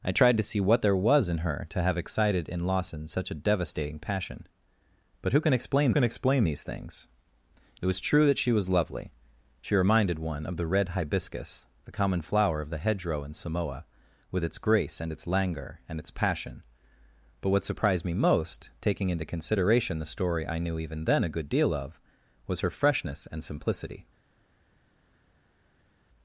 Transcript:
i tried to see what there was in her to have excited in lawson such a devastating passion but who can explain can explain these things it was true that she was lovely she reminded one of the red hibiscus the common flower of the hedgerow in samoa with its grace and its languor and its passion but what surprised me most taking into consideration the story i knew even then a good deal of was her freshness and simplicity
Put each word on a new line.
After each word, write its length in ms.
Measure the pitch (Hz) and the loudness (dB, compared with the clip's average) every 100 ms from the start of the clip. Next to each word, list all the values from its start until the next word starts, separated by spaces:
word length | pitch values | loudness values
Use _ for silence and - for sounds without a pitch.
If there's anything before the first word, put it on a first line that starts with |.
i 80 | - | 0
tried 260 | 90 123 113 | 4 6 6
to 60 | |
see 160 | 104 104 | 2 2
what 220 | 95 117 | 4 4
there 140 | 104 | 4
was 340 | 95 101 143 90 | 2 4 4 2
in 100 | 82 | 0
her 280 | 82 73 80 | -2 -4 -4
to 140 | 95 | 0
have 120 | 87 | 0
excited 540 | 85 - - 107 92 82 | 0 -2 0 2 0 -2
in 120 | 87 | -4
lawson 460 | 90 95 87 78 80 | 0 0 -2 -4 -4
such 220 | - 90 | -4 -4
a 60 | |
devastating 640 | 76 104 101 85 - 73 76 | -2 0 2 0 -2 -4 -6
passion 480 | - 98 - - - _ _ _ _ _ _ _ | -6 -6 -6 -12 -16 _ _ _ _ _ _ _
but 100 | 92 | 0
who 100 | 131 | 2
can 120 | 156 | 2
explain 380 | 127 - 135 143 | 0 2 2 4
can 120 | 123 | 4
explain 400 | 120 - 127 139 | 2 0 0 2
these 180 | 87 71 | 2 0
things 460 | - 53 50 - - _ _ _ _ _ _ _ | -6 -8 -10 -16 -18 _ _ _ _ _ _ _
it 60 | 92 | -2
was 120 | 90 | 0
true 280 | - 151 151 | 2 4 4
that 100 | 139 | 4
she 140 | - | 2
was 180 | 110 92 | 2 4
lovely 440 | 90 80 62 50 _ _ _ _ _ | 2 2 -6 -10 _ _ _ _ _
she 120 | - | 0
reminded 440 | 101 92 110 95 80 | 4 6 4 2 0
one 260 | 80 73 | -2 -4
of 120 | 78 85 | -4 -4
the 100 | 82 | 0
red 220 | 98 90 | 2 2
hibiscus 760 | 95 76 95 - 65 - - - _ | -2 0 0 0 -4 -6 -8 -8 _
the 60 | - | -14
common 300 | 98 98 90 | -2 0 0
flower 400 | - 104 101 78 | 0 2 2 0
of 80 | 76 | -4
the 80 | 80 | -2
hedgerow 460 | 98 104 87 76 | -2 -2 -2 -4
in 100 | 71 | -4
samoa 540 | 78 85 82 80 65 - _ _ _ _ | -6 -4 -2 -2 -6 -14 _ _ _ _
with 120 | 92 | -2
its 160 | 82 - | -2 -2
grace 420 | - 110 76 - | 2 2 2 -4
and 100 | 82 | -4
its 140 | 78 | -6
languor 560 | - 95 95 76 - 80 - | 0 0 0 -2 -8 -14 -8
and 100 | 80 | -8
its 120 | - | -8
passion 500 | - 101 90 - 67 - _ _ _ - _ _ _ | -2 -2 -2 -8 -14 -18 _ _ _ -20 _ _ _
but 80 | 98 | 2
what 160 | 98 | 2
surprised 400 | - 95 107 90 | 2 0 2 2
me 80 | 85 | 0
most 560 | 87 170 104 80 - - _ | 0 2 2 0 -10 -14 _
taking 300 | 107 101 95 | -2 0 0
into 160 | 85 | -2
consideration 720 | 82 85 - 98 92 120 - 80 | -2 -4 0 2 4 4 2 -4
the 80 | |
story 420 | 78 - 92 82 80 | -4 -2 0 0 -2
i 120 | 82 | -2
knew 200 | 85 80 | -2 -2
even 260 | 78 78 | -4 -4
then 180 | 82 151 | 0 0
a 100 | 87 | 0
good 160 | 82 73 | -4 -2
deal 240 | 139 135 | 0 2
of 260 | 76 69 - _ _ _ _ | 0 -6 -14 _ _ _ _
was 140 | - 95 | -6 -2
her 100 | 90 | -2
freshness 580 | - 143 - 76 69 - | 2 2 2 -4 -6 -6
and 120 | 78 | -6
simplicity 640 | - 73 - - - - - _ _ _ _ _ _ _ _ _ _ _ _ _ _ _ _ _ _ _ _ _ | -6 -4 -2 -4 -6 -12 -18 _ _ _ _ _ _ _ _ _ _ _ _ _ _ _ _ _ _ _ _ _